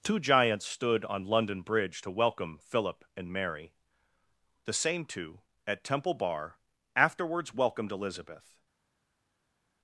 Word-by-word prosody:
Two 215 Hz, +1 st, +1 dB
giants 125 Hz, -, +6 dB
stood 115 Hz, -3 st, 0 dB
on 100 Hz, -1 st, -4 dB
London 105 Hz, -3 st, +1 dB
Bridge 95 Hz, -2 st, -1 dB
to 95 Hz, -, -8 dB
welcome 90 Hz, -8 st, 0 dB
Philip -, -, -2 dB
and 90 Hz, -2 st, -9 dB
Mary: 85 Hz, -4 st, -4 dB, 0.9 s
the -, -, -3 dB
same 165 Hz, 0 st, +1 dB
two, 90 Hz, -, -9 dB, 0.3 s
at 100 Hz, -1 st, -3 dB
Temple 140 Hz, +6 st, 0 dB
Bar, 75 Hz, -, -4 dB, 0.4 s
afterwards 170 Hz, +1 st, +3 dB
welcomed 115 Hz, -4 st, 0 dB
Elizabeth. 95 Hz, -3 st, -9 dB
105 Hz, 120 wpm, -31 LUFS, 90-130 Hz, 0.9 s, giants